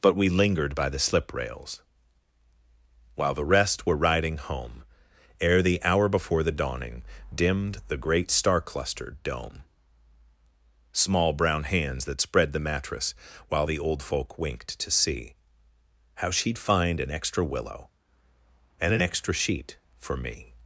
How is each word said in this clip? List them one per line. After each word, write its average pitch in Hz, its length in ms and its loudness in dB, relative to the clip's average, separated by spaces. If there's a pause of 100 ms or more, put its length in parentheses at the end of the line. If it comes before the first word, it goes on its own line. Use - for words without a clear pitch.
But 92 140 6
we 95 140 4
lingered 90 460 2
by 71 140 0
the 69 100 -6
slip - 340 0
rails - 500 -8 (1300)
While 71 200 0
the 71 100 -2
rest 98 420 4
were 80 120 4
riding 80 400 2
home, 60 460 -8 (580)
Ere 90 200 6
the 90 240 4
hour 98 240 4
before 85 340 2
the 78 100 2
dawning, 62 520 -4 (300)
Dimmed 98 540 0
the 73 80 -2
great 82 340 0
star 90 300 4
clustered - 600 -8
dome. 62 420 -6 (1300)
Small 85 400 2
brown 78 320 0
hands 71 420 -2
that 69 140 -6
spread 80 320 2
the 78 80 -2
mattress 73 540 -6 (340)
While 76 180 0
the 78 140 -2
old 76 240 -2
folk - 360 -4
winked 71 400 -8
to - 120 -6
see 58 440 -2 (800)
How 90 160 -4
she'd 113 280 -2
find 87 420 2
an 65 100 -4
extra 80 340 -2
willow 64 440 -6 (920)
And 87 160 2
an 110 60 2
extra 90 320 0
sheet - 440 -2 (200)
for - 200 -6
me. 62 360 -10 (120)